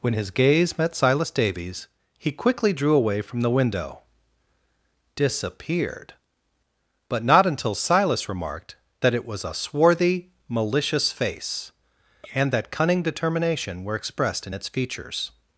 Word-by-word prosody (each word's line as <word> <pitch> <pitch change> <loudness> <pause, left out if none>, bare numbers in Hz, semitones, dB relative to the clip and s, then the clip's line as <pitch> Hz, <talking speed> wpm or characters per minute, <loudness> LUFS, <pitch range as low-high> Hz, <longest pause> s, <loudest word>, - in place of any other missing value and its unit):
When 120 -1 0
his 105 -3 -3
gaze 145 - +4
met 165 0 0
Silas 135 +5 +3
Davy's, 90 -3 -2 0.3
he 155 - -3
quickly 230 - +1
drew 145 -1 +2
away 110 -8 +3
from 120 +4 -6
the 120 - +2
window, 120 -5 -1 1.1
disappeared; 145 +4 -3 0.9
but 120 -2 -3
not 160 +10 +8
until 130 - -1
Silas 185 - +2
remarked 90 -5 -8 0.3
that 125 -1 +4
it 120 - -2
was 105 -5 -8
a - - -6
swarthy, 175 +3 +2 0.2
malicious 130 +6 +1
face, - - -4 0.6
and 135 0 +1
that 125 - -1
cunning 175 +3 +2
determination 160 - -2
were 105 +3 -4
expressed 110 - -3
in 95 - -7
its 95 - -6
features. 125 - -5
135 Hz, 135 wpm, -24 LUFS, 110-165 Hz, 1.1 s, not